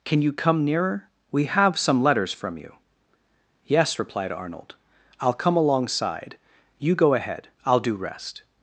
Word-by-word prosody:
Can 150 -1 +1
you 145 -1 +1
come 160 0 +2
nearer? 185 +7 -1 0.2
We 145 +1 +1
have 195 +1 +3
some 130 -4 +3
letters 140 -11 +3
from 95 -5 -8
you." 75 - -17 0.9
"Yes," - - +2
replied 95 -2 -5
Arnold. 85 -3 -11 0.5
"I'll 125 - +2
come 175 +7 +1
alongside. 135 -7 0 0.4
You 170 +5 +1
go 160 -5 +5
ahead, 125 - -4 0.2
I'll 125 -1 +4
do 120 -3 -2
rest." 95 -2 -10
145 Hz, 155 wpm, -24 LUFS, 115-165 Hz, 0.9 s, go